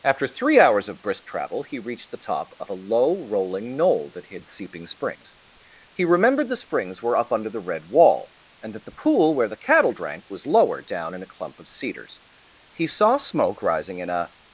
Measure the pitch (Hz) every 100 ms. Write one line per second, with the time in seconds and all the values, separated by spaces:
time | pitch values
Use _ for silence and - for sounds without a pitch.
0 | 139 139 131 - 269 285 147 104 98 92
1 | 104 95 - 85 69 107 147 131 110 117
2 | - 117 - 76 85 - - 95 98 113
3 | 135 190 123 101 92 95 120 135 180 104
4 | 73 87 - 92 - - 95 85 85 -
5 | 127 - - - _ _ - - - -
6 | 175 175 226 277 247 247 - 147 92 92
7 | 117 123 117 110 107 107 90 82 80 131
8 | 151 65 - _ _ _ 110 98 - -
9 | 311 285 156 143 110 107 - 320 196 98
10 | 80 80 - 98 135 208 143 71 67 90
11 | 82 92 95 - 76 - 85 - 127 64
12 | 55 - _ _ _ _ _ - 165 -
13 | 214 277 - 156 95 104 98 80 82 90
14 | 87 87 85 - -